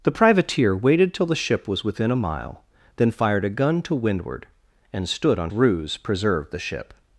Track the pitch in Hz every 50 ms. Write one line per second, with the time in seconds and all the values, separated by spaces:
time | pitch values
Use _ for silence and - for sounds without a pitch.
0 | - - - - 220 220 220 185 165 - - - 127 101 95 95 113 135 156 170
1 | 190 185 - - 185 165 160 - - - 120 - - - 98 - - 107 95 -
2 | 113 117 127 127 107 82 78 67 58 - - - _ _ _ _ _ _ _ -
3 | 120 117 - - 117 104 104 101 92 101 101 120 135 147 160 170 170 - 165 131
4 | 113 110 98 90 85 65 65 - - _ _ _ _ _ _ _ _ _ - 95
5 | 92 - - - - 156 120 87 85 85 101 110 131 123 95 82 78 76 - -
6 | _ - 104 92 104 107 92 78 71 - - 73 - - - 60 - _ - _
7 | _ _ _